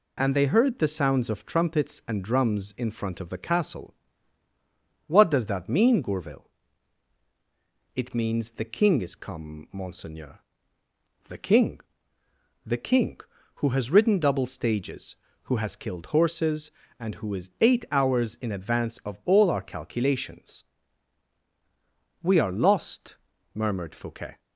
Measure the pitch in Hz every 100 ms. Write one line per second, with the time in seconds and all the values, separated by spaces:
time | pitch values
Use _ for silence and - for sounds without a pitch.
0 | _ - 135 139 139 202 269 - 151 -
1 | 139 135 117 107 - 165 170 160 143 -
2 | - 107 95 127 120 104 98 - 117 -
3 | 98 87 90 92 - 175 160 - - _
4 | _ _ _ _ _ _ _ _ _ _
5 | _ 170 190 143 107 98 90 139 247 220
6 | 117 95 80 73 _ _ _ _ _ _
7 | _ _ _ _ _ _ _ _ _ -
8 | 120 120 113 113 110 - 113 - 208 147
9 | 90 - - 85 78 78 - 98 92 87
10 | 90 80 73 - _ _ _ _ _ _
11 | _ _ _ - - 226 151 73 - _
12 | _ _ _ _ _ _ - 120 - 254
13 | 147 131 - _ _ - 143 131 120 180
14 | 226 196 147 139 127 - 117 107 85 76
15 | - - _ _ - 123 107 - 110 90
16 | - 151 165 - 160 151 - _ _ _
17 | 113 98 104 98 90 _ 220 247 - 143
18 | 135 123 117 - 117 101 98 120 117 -
19 | 104 98 - 196 196 101 - 82 76 120
20 | 135 135 - - - - _ _ _ _
21 | _ _ _ _ _ _ _ _ _ _
22 | _ _ 165 190 101 95 165 202 - -
23 | - - _ _ _ 107 107 95 82 -
24 | 82 - 73 - _